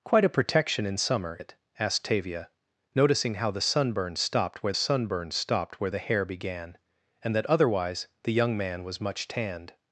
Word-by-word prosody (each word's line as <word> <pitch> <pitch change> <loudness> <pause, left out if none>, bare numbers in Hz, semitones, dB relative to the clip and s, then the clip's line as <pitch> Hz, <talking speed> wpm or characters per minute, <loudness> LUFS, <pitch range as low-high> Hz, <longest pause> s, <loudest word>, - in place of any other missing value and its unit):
"Quite 220 -3 +6
a - - +5
protection 155 -12 +2
in 100 -1 -4
summer, 85 -4 0
it?" 90 - -15 0.2
asked - - +1
Tavia, 90 -5 -2 0.5
noticing 135 -5 +4
how 110 -1 -1
the 100 0 -6
sunburn 110 - +1
stopped - - 0
where 100 - 0
sunburn 105 - 0
stopped - - -1
where 95 - -1
the 100 - -3
hair 105 -3 0
began, 90 -2 -8 0.5
and 110 -1 -1
that 110 - +1
otherwise 95 - +2 0.2
the 115 - -1
young 115 0 +3
man 90 -3 -4
was 95 +2 -8
much 100 -1 -4
tanned. 95 -8 -6
100 Hz, 175 wpm, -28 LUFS, 90-115 Hz, 0.5 s, Quite